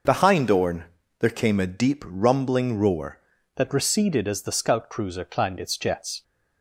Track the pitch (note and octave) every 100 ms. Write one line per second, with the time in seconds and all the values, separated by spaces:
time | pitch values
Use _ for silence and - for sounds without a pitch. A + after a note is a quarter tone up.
0 | - C3 F#3 F#3 A#2 F#2+ F2+ E2+ - _
1 | _ _ A#2 - A2+ G2+ F#2 F#2 B2+ C#3+
2 | - F#2 A2+ C3+ B2+ B2+ B2+ G#2+ G#2 E2+
3 | C#2+ - _ _ _ - C3 - - -
4 | G#3 C#3 G2 G#2 - - - A#2 - -
5 | G2 F2+ E2+ - G2+ F2+ F2 - A2 E2+
6 | - - _ _ _ _